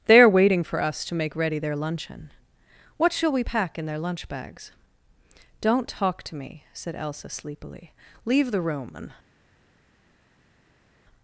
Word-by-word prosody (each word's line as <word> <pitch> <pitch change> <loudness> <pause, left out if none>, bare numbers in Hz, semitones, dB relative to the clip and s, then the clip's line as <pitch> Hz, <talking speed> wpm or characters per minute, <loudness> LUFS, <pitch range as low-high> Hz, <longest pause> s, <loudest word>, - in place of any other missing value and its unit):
They 225 +2 +11
are 245 -2 +12
waiting 190 -2 +5
for - - -4
us 155 - -2
to 175 - -5
make 155 -3 -3
ready 160 -1 -1
their 150 -1 -3
luncheon. 155 +2 -7 0.7
What 340 +2 +3
shall 330 -2 +1
we 260 -3 0
pack 220 -9 -2
in 160 - -6
their 155 0 -5
lunch 175 +1 -6
bags?" - - -11 0.9
''Don't 230 +3 +2
talk 190 -3 -2
to - - -10
me," 145 +2 -12
said 170 -1 -8
Elsa 150 -1 -8
sleepily. 150 +3 -10 0.3
'Leave 255 +2 +2
the 195 -3 0
room!" 150 -7 -5
and - - -13
170 Hz, 155 wpm, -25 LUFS, 155-220 Hz, 0.9 s, are